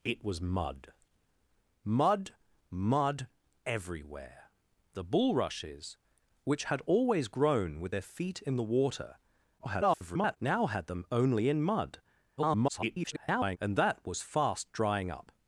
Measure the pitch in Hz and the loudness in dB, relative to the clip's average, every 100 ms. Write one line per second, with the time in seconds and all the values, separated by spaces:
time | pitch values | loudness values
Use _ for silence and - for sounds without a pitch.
0 | - 113 104 85 90 90 76 67 - _ | -4 -4 -4 -4 -2 0 -2 -6 -16 _
1 | _ _ _ _ _ _ _ _ 104 117 | _ _ _ _ _ _ _ _ -2 4
2 | 165 202 190 - _ _ _ 90 101 139 | 4 2 -2 -16 _ _ _ -2 2 4
3 | 139 143 131 _ _ _ - 117 90 82 | 2 -2 -10 _ _ _ -6 -4 -4 -8
4 | 73 73 64 64 - _ _ _ _ 95 | -8 -12 -12 -18 -20 _ _ _ _ -10
5 | 87 151 262 156 82 - 78 71 - - | 0 2 4 2 0 -4 -10 -12 -14 -18
6 | _ _ _ _ - 147 - 143 - 196 | _ _ _ _ -2 -2 0 -2 2 2
7 | 254 196 117 127 151 131 87 76 90 98 | 4 2 0 2 4 4 0 -2 -4 -4
8 | - - 180 180 - 127 110 123 135 - | -6 -8 -6 -6 -4 -2 2 2 2 -2
9 | - - _ _ _ _ 131 101 196 - | -12 -14 _ _ _ _ -4 2 4 2
10 | - 175 208 - 127 208 185 101 85 90 | 0 -2 -2 0 -2 0 0 -2 -4 -8
11 | 85 120 131 113 120 156 160 214 98 - | -2 2 4 4 2 2 0 0 -4 -10
12 | _ _ _ - 156 156 240 - 117 - | _ _ _ -2 2 4 2 0 -4 -4
13 | 165 151 - 220 98 92 104 101 196 - | -6 -6 -2 0 0 0 0 2 2 0
14 | - 87 - 151 135 92 - - 107 101 | -6 -8 -2 0 2 0 -6 0 0 2
15 | 92 69 - _ | -2 -6 -12 _